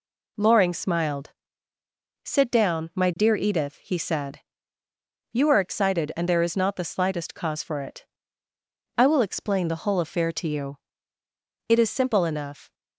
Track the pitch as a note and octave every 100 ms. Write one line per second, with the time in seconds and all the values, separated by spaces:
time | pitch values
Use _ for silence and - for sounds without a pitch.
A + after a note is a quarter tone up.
0 | _ _ _ - G#3+ A3+ F3+ F3 - E3+
1 | D#3 C#3+ C#3 _ _ _ _ _ _ _
2 | _ _ - - C4 A3+ G3 D#3+ E3 -
3 | F#3 E3+ G#3+ A3 G#3 F3 C#3+ _ - E3+
4 | - D3+ C#3 C#3 _ _ _ _ _ _
5 | _ _ _ A3+ D4+ A#3 F#3 - G3 F3
6 | D3+ - F3 E3+ E3+ G3 F#3+ G3+ F3 -
7 | F#3 F3 - - E3 D3+ - D3 C#3 -
8 | _ _ _ _ _ _ _ _ _ -
9 | C4 D4+ G3+ - - G3 E3+ D#3+ G#3 F#3+
10 | D#3+ F3 E3 E3 D#3+ D3 C#3 C#3 _ _
11 | _ _ _ _ _ _ _ A#3 A3+ -
12 | B3+ G#3+ E3+ D3 C#3+ C#3+ - _ _